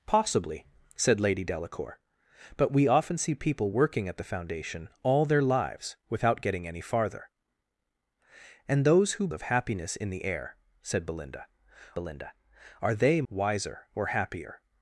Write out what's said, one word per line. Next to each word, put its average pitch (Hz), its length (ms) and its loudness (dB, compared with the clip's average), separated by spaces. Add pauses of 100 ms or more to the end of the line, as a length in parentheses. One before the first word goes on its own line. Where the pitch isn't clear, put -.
"Possibly," 90 580 0 (300)
said 110 240 4
Lady 98 240 2
Delacour; 85 560 -6 (580)
"but 139 140 4
we 139 160 6
often 160 320 4
see 151 160 -2
people 113 360 -2
working 113 380 2
at 87 80 -8
the - 80 -10
foundation 85 640 -8 (140)
all 139 240 2
their 147 160 4
lives 127 560 -2 (100)
without 117 320 2
getting 92 260 -4
any 82 140 -8
farther." - 500 -2 (1400)
"And 139 200 2
those 185 280 6
who 196 160 -2
of 151 120 -8
happiness 104 520 -2
in 104 160 -6
the 92 140 -6
air," 80 320 -6 (260)
said 87 240 -4
Belinda 78 400 -10 (480)
Belinda, 85 380 -8 (500)
"are 110 120 0
they 139 360 4
wiser, 98 640 -4
or 104 140 -2
happier?" - 520 -6 (220)